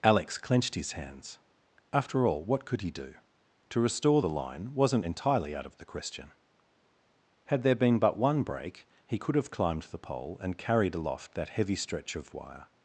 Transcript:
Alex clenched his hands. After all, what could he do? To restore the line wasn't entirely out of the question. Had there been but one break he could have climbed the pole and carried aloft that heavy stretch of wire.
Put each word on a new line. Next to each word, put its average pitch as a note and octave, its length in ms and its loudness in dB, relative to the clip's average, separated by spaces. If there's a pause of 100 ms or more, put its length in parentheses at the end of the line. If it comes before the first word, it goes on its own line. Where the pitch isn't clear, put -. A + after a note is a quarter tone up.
Alex A2 360 4
clenched - 340 2
his - 200 -6
hands. C#2 440 -12 (560)
After C3 320 2
all, D#2 180 2
what C3 220 -2
could A#2+ 160 -4
he F2+ 80 -4
do? C2+ 240 -10 (560)
To - 100 0
restore D3 440 4
the F#2 80 0
line D2+ 440 -6
wasn't C3 320 2
entirely E2+ 520 -2
out C#2 100 -6
of - 140 -18
the - 80 -18
question. - 460 -12 (1120)
Had C3+ 180 0
there C3 120 6
been A#2+ 220 6
but G#2 220 4
one C#3 240 2
break C#2+ 440 -8 (200)
he A2+ 100 -4
could - 180 -2
have D3 140 0
climbed E2+ 340 0
the - 140 -12
pole C2+ 460 -10
and F#2 160 -4
carried G#2+ 340 4
aloft D#2 400 -6
that D#2+ 160 -4
heavy G2+ 260 0
stretch - 400 -6
of D2+ 200 -10
wire. C#2 340 -14 (160)